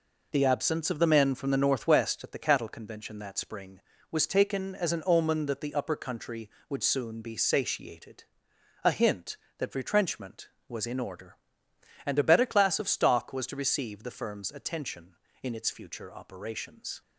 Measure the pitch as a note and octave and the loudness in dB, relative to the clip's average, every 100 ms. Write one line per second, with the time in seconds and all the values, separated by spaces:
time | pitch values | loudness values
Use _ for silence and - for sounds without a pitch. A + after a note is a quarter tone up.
0 | _ _ _ C#3+ C3+ B2+ - E3 D#3 D3+ | _ _ _ 2 4 2 2 -2 -2 2
1 | D#3+ D3+ C#3 B2+ C#3 C3+ C#3 C3+ - D3 | 6 6 6 2 0 2 4 2 4 4
2 | G#2+ - - C3+ - C#3 A2+ - G#2+ G#2+ | 4 -6 -8 -6 2 2 2 -8 -10 -10
3 | - G#2+ G#2 - - G#2 F#2+ F#2+ _ _ | -10 -10 -6 -6 -6 -10 -10 -16 _ _
4 | _ D#3+ - G3 G3+ G3 F#3+ F#3 E3+ E3 | _ -2 2 2 2 0 -4 -4 -2 0
5 | F#3 E3+ D#3+ D#3+ C#3+ C3+ D3 D3 - D3+ | 4 4 4 2 0 -2 -2 -2 -2 -4
6 | - A#2 - A2+ A2 _ _ C3+ - C3+ | -4 -6 -6 -8 -10 _ _ -2 0 0
7 | A#2 A2+ A2+ A2 - C#3+ B2 - A2 - | -2 -6 -8 -4 0 0 0 -6 -10 -14
8 | - - _ _ _ _ _ _ F3+ C#3 | -18 -20 _ _ _ _ _ _ 0 4
9 | A3+ G2+ - - _ _ B2+ C3+ B2+ G#3 | 2 2 -8 -16 _ _ -4 -4 2 2
10 | F#3+ - G2 - - _ _ A#2 A#2 C3 | 2 -4 -12 -14 -20 _ _ -6 -4 -4
11 | A2 F2+ F#2+ - _ _ _ _ _ - | -4 -8 -16 -20 _ _ _ _ _ -8
12 | - C#3 B2+ F3+ B3 G#3 G3 - F#3+ - | -2 0 6 6 6 4 4 0 -4 2
13 | D3 B2 - C3 B2+ C#3 C3+ - A#2+ G#2 | 4 4 0 -6 -6 -4 -2 -2 -4 -6
14 | A#2 - A2 G#2 G2+ D3 - D#3+ C#3 - | -10 -8 -8 -6 -8 -8 -6 -6 -6 -10
15 | E2+ _ _ _ C3 A2+ - - F#2 - | -16 _ _ _ -6 -4 -6 -6 -12 -12
16 | F#2+ F#2 F2+ F#2 G#2+ A2 - D#2 - - | -12 -12 -14 -8 -6 -6 -10 -12 -12 -12
17 | _ | _